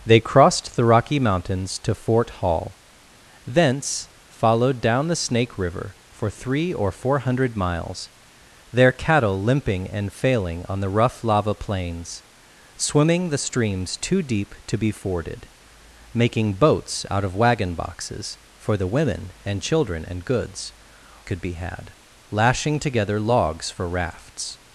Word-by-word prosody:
They 115 Hz, 0 st, +9 dB
crossed 135 Hz, +9 st, +5 dB
the 125 Hz, -6 st, +3 dB
Rocky 115 Hz, +6 st, +5 dB
Mountains 95 Hz, -4 st, -1 dB
to -, -, 0 dB
Fort 115 Hz, +1 st, +1 dB
Hall; 85 Hz, -4 st, -1 dB, 0.7 s
thence 135 Hz, -1 st, +1 dB, 0.2 s
followed 115 Hz, +3 st, +2 dB
down 125 Hz, +7 st, +2 dB
the 170 Hz, -, +1 dB
Snake 120 Hz, -6 st, -1 dB
River 95 Hz, +1 st, -6 dB, 0.2 s
for 105 Hz, -, -5 dB
three 150 Hz, -, -2 dB
or 100 Hz, -, -1 dB
four 135 Hz, +7 st, 0 dB
hundred 125 Hz, -1 st, -1 dB
miles, 90 Hz, -1 st, -4 dB, 0.6 s
their 130 Hz, +2 st, +8 dB
cattle 110 Hz, -12 st, +2 dB
limping 110 Hz, -6 st, 0 dB
and 100 Hz, 0 st, -5 dB
failing 90 Hz, -9 st, -1 dB
on 95 Hz, +1 st, -5 dB
the 100 Hz, -, -2 dB
rough 110 Hz, +6 st, +1 dB
lava 105 Hz, -2 st, +2 dB
plains; 85 Hz, -5 st, -7 dB, 0.5 s
swimming 170 Hz, +4 st, +3 dB
the 140 Hz, -, -1 dB
streams 95 Hz, -, -2 dB
too 190 Hz, +2 st, 0 dB
deep 110 Hz, -7 st, -4 dB
to 120 Hz, -, -3 dB
be 110 Hz, 0 st, 0 dB
forded, 95 Hz, -5 st, -6 dB, 0.7 s
making 115 Hz, -3 st, +1 dB
boats -, -, +2 dB
out 100 Hz, +1 st, 0 dB
of 95 Hz, -2 st, -4 dB
wagon 110 Hz, -5 st, +2 dB
boxes -, -, -8 dB, 0.2 s
for 105 Hz, -, -1 dB
the 95 Hz, -2 st, -2 dB
women 120 Hz, -, -1 dB
and 100 Hz, -1 st, -4 dB
children 145 Hz, -, 0 dB
and 90 Hz, 0 st, -10 dB
goods, -, -, -4 dB, 0.5 s
could -, -, -6 dB
be 90 Hz, -1 st, -6 dB
had, 90 Hz, +1 st, -11 dB, 0.4 s
lashing 125 Hz, +8 st, +2 dB
together 105 Hz, -8 st, -1 dB
logs 105 Hz, -8 st, +1 dB
for 90 Hz, -, -6 dB
rafts. 90 Hz, -1 st, -6 dB
110 Hz, 145 wpm, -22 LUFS, 95-130 Hz, 0.7 s, They